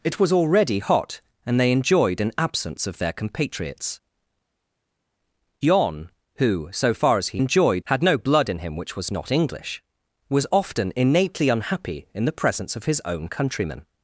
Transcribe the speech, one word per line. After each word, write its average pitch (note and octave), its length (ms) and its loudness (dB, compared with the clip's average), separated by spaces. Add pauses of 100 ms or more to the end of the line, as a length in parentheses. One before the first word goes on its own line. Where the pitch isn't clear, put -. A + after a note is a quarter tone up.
It - 160 -4
was F3+ 120 4
already E3+ 480 4
hot, - 420 0 (240)
and B2 140 2
they B2 120 4
enjoyed B2+ 480 2
an G#2+ 180 0
absence - 500 -4
of F#2 100 -10
their E2+ 160 -2
compatriots. - 880 -6 (1600)
Jon, G#2+ 480 2 (260)
who, F#2 340 0
so A#2+ 220 0
far B2+ 240 2
as F#2 120 -2
he - 120 -4
enjoyed, C3 480 2
had C3 180 0
no F3 160 2
blood C#3 300 2
in F2+ 100 -4
him D#2+ 180 -8
which - 180 -8
was F#2+ 160 -6
not F2+ 200 -6
English, - 520 -2 (460)
was C#3 240 2
often A#2 420 0
innately D3+ 540 2
unhappy G2+ 640 -4
in G#2+ 120 -2
the D#3 80 0
presence - 440 -2
of A2 80 -10
his D3+ 200 -2
own E2+ 240 -6
countrymen. F2 560 -4 (180)